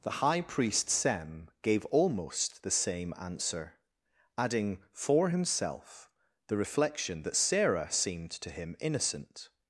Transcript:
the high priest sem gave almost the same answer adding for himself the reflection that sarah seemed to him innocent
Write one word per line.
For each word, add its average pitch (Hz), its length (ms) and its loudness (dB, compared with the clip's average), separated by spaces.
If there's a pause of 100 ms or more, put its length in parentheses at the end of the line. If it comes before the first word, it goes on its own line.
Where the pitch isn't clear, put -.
the - 240 -2
high 165 160 4
priest - 480 2
sem 80 600 0 (100)
gave 107 240 4
almost 131 800 0
the 95 80 -4
same 87 480 -2
answer 87 600 -6 (580)
adding 110 560 0
for 165 380 4
himself 170 840 -2 (380)
the 107 100 2
reflection 104 640 0
that 85 140 -4
sarah 131 540 2
seemed 85 420 -2
to - 180 -10
him 82 280 -8
innocent - 680 -4 (220)